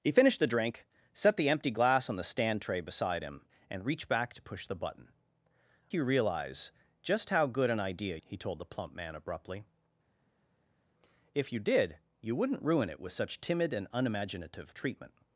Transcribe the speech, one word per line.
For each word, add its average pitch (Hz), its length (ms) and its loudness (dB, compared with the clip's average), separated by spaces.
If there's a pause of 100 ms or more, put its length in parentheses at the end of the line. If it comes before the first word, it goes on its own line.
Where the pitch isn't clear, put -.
He 147 80 2
finished 254 280 6
the 151 80 4
drink, 117 400 -2 (260)
set 208 240 4
the 147 120 2
empty 147 200 2
glass 123 400 4
on 110 60 -2
the 90 80 -4
stand 110 380 0
tray 90 200 -2
beside 87 400 -2
him, 71 240 -10 (240)
and 95 160 -8
reached 156 220 -4
back 120 260 -2
to - 80 -18
push - 240 -12
the 101 100 -4
button. 80 340 -8 (840)
"you 170 120 0
realize 90 680 0 (320)
just 208 260 0
how 165 160 4
good 127 240 2
an 113 100 2
idea," 95 460 -4
he 104 120 -10
told 90 220 -6
the 87 140 -12
plump 87 200 -8
man 82 220 -8
abruptly. 90 480 -8 (1700)
"If 139 200 0
you 120 80 -2
did, 101 380 2 (200)
you 113 160 -2
wouldn't 254 300 -2
ruin 151 240 2
it 76 100 -10
with 90 140 -8
such - 260 -4
timid 170 340 0
and 101 200 -4
unimaginative 101 800 -4
treatment." - 400 -8 (220)